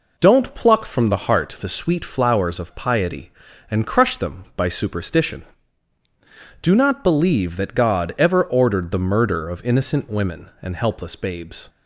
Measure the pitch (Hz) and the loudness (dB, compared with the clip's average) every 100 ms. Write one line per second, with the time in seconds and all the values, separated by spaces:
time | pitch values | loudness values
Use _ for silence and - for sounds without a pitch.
0 | _ _ 190 262 247 - 233 220 - - | _ _ 6 6 2 0 2 2 0 0
1 | 113 98 - 104 73 - 92 - - 175 | 0 0 2 0 0 -8 -6 -4 -2 -4
2 | - - 120 113 87 85 85 - 123 117 | -4 -2 2 2 0 -4 -10 -8 -2 0
3 | 90 73 - _ - - _ 107 110 - | -2 -6 -16 _ -20 -20 _ -2 0 2
4 | 254 - 82 92 - - 90 - 101 87 | 2 0 -6 -8 -12 -4 -2 -2 -4 -4
5 | - 165 156 69 - _ _ _ _ _ | -2 0 -2 -8 -18 _ _ _ _ _
6 | _ _ _ - - - 165 208 277 277 | _ _ _ -20 -20 -4 2 4 4 2
7 | 185 151 185 131 90 87 98 - 117 95 | 2 2 2 2 -2 -4 -4 0 2 0
8 | 85 - 170 185 - 127 123 98 87 92 | -2 0 2 2 2 2 2 2 -2 -2
9 | 92 104 117 82 80 87 123 123 131 143 | 0 2 2 0 -4 -6 0 0 0 -4
10 | - 104 98 82 85 _ 90 87 113 - | -2 -4 -2 -6 -16 _ -10 -4 -4 -4
11 | 82 - 98 87 82 - - _ | -12 -8 -8 -8 -10 -14 -16 _